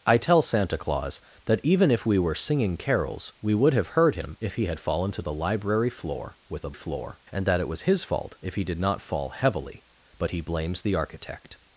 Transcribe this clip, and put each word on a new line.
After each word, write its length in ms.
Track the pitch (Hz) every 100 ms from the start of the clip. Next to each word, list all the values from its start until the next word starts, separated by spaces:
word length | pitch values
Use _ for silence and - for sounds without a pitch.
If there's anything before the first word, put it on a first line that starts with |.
I 120 | - 117
tell 240 | - 170
Santa 360 | - 110 95 85
Claus 440 | - 69 69 - - -
that 140 | - 110
even 280 | 147 185 180
if 140 | 117
we 120 | 113 101
were 160 | 85
singing 420 | 78 - 147 104
carols 580 | 85 - 120 69 52 - -
we 120 | 107
would 200 | 107 143
have 160 | 131 85
heard 260 | - 165
him 220 | 82 73 -
if 160 | 104
he 100 | -
had 140 | 90 80
fallen 320 | - 80 98
to 100 | -
the 120 | 82
library 580 | 78 85 104 98 107 120
floor 460 | - 80 67 - - _
with 160 | 78
a 60 | 73
floor, 460 | 71 - 71 65 - -
and 140 | - 95
that 140 | 90
it 80 | 73
was 140 | 80
his 200 | - 190
fault 360 | - 82 - -
if 140 | 90
he 100 | -
did 140 | 87 82
not 240 | 95 92
fall 280 | - 78 69
heavily, 540 | - 131 85 - - _ _ - -
but 120 | 87
he 100 | 87
blames 420 | 80 82 82 90
the 120 | 87
architect. 640 | 87 - - - - - - -